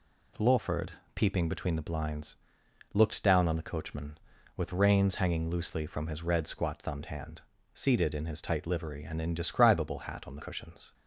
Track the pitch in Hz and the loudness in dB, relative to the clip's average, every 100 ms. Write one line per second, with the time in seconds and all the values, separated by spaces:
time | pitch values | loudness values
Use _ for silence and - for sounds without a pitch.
0 | _ _ _ - 107 127 - 82 85 - | _ _ _ 0 4 4 2 -2 -2 -10
1 | _ - 101 95 85 82 92 80 78 80 | _ 0 0 2 0 0 0 -2 -2 -4
2 | 78 76 - - _ _ _ _ - 101 | -2 -4 -8 -14 _ _ _ _ -6 2
3 | 107 - 101 92 85 82 - 80 - 73 | 2 4 4 6 4 0 -2 -6 -6 -8
4 | 73 73 - - _ - 87 90 101 101 | -10 -12 -20 -20 _ -6 -4 2 6 6
5 | 98 - 92 82 80 87 - 82 76 - | 4 2 2 2 0 -2 -2 -4 -4 -4
6 | 78 78 85 85 76 - 78 71 - 71 | -4 -4 0 0 0 -2 -2 -2 -6 -6
7 | - 73 69 73 _ _ _ - - 117 | -6 -8 -8 -14 _ _ _ -2 0 2
8 | 80 73 82 87 - 80 78 80 78 73 | 2 0 -2 -4 -2 -2 0 -4 -4 -8
9 | 80 80 82 85 82 - 117 85 73 71 | -6 -4 -2 -2 -2 4 4 6 0 -6
10 | - 80 - 71 - - - - - _ | -6 -10 -10 -10 -8 -10 -12 -14 -20 _